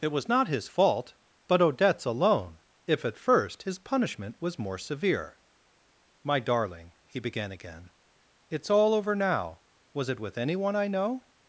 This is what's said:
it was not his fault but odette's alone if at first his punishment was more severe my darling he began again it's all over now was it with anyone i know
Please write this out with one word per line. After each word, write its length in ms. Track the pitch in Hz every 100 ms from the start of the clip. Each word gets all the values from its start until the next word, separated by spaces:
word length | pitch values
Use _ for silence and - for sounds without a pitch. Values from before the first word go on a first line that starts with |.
it 100 | 156
was 160 | 147 -
not 200 | 247 226
his 200 | 131 -
fault 480 | - 190 110 - _ _ _ _
but 160 | 180
odette's 440 | 170 135 196 - 127
alone 540 | 117 190 160 90 82 _ _ -
if 160 | 156
at 140 | 123 -
first 460 | - 233 101 -
his 140 | 196 185
punishment 580 | - 269 226 - 101 -
was 180 | 170 170
more 200 | 98 92
severe 640 | - 143 190 113 73 - _ _ _ _ _ _ _ _
my 160 | 147 143
darling 540 | 117 120 104 85 85 _ _
he 140 | 131
began 320 | 117 113 104
again 400 | 92 90 82 90 _ _ _ _ _ _
it's 200 | 156 -
all 240 | 208 214
over 200 | 220 202
now 460 | 208 196 131 87 82 _ _ _
was 160 | 143 131
it 120 | 113
with 180 | 107 120
anyone 380 | 127 185 196 208
i 120 | 202
know 360 | 190 202 254 _ _